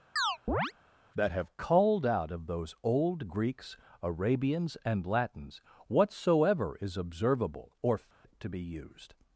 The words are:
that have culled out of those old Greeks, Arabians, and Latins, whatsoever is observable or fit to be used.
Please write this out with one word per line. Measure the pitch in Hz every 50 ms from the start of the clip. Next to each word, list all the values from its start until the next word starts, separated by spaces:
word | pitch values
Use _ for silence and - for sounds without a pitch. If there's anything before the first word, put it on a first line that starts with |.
| _ - _ - - - 370 - _ - 302 494 - 302 - _ _ _ _ _ _ _ _
that | 101 104 98
have | 87 92 85 - _
culled | - - - 170 180 202 220 214 202 135
out | 120 113 95 80 78
of | 87 85 82
those | 82 85 85 82 82 - _
old | - 117 120 139 156 175 180 160 131 87
Greeks, | 80 104 110 123 131 - - - - - - - - -
Arabians, | - 87 85 80 95 110 131 127 131 135 147 170 175 156 - - _
and | 117 113 98 85
Latins, | 90 104 120 123 107 _ - 71 69 - - _ - - - - _
whatsoever | - 165 202 202 - - - 180 170 156 151 185 208 160 107 78 - -
is | 101 101 87 98
observable | 87 87 82 82 110 120 139 123 107 85 73 65 60 - _ _
or | - 123 113 101
fit | - _ _ _ - - _ _
to | - 104
be | 95 90
used. | 90 85 82 78 69 - - - - - - _ _ _ _